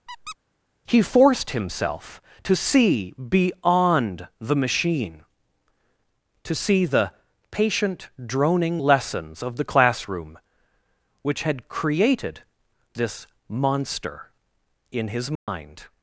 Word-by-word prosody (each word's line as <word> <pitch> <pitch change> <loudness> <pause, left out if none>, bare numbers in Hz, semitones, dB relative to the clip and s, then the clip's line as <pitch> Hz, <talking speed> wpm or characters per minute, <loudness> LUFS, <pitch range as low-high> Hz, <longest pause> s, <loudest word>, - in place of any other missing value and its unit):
He 235 -2 +5
forced 255 +5 +5
himself 100 -9 -5 0.2
to 190 - +3
see 185 - +3
beyond 170 - +1
the 130 +7 -1
machine, 130 - -1 1.2
to 165 - -3
see 190 +2 +2
the - - +1 0.4
patient 205 -3 -1 0.2
droning 165 +7 +1
lessons 130 - +1
of 125 -1 -6
the 150 - -2
classroom 95 - +1 0.8
which 145 +3 -3
had 140 -6 -3
created 195 - 0 0.5
this - - -5 0.2
monster 135 +4 -3 0.6
in 115 -3 -4
his 120 +5 -5
mind. 90 - -9
140 Hz, 95 wpm, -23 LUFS, 110-180 Hz, 1.2 s, He